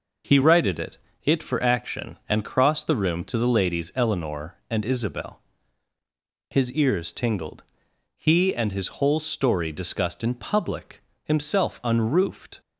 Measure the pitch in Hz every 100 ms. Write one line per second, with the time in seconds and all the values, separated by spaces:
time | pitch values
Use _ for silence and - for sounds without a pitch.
0 | _ _ - 139 139 170 117 85 80 -
1 | _ _ - 160 - 123 123 120 - -
2 | - - - 107 104 - 135 156 - 127
3 | 95 85 87 113 123 117 92 85 82 -
4 | 117 92 78 73 78 _ _ 113 107 127
5 | 107 76 - - _ _ _ _ _ _
6 | _ _ _ _ _ 139 123 135 139 95
7 | 82 - 120 101 80 85 _ _ _ _
8 | _ _ - 170 185 147 107 95 92 -
9 | 143 156 - - 131 95 82 78 90 -
10 | 87 - 117 120 - 208 165 82 - -
11 | _ _ - 151 - 202 135 - 120 117
12 | 113 160 196 - - - _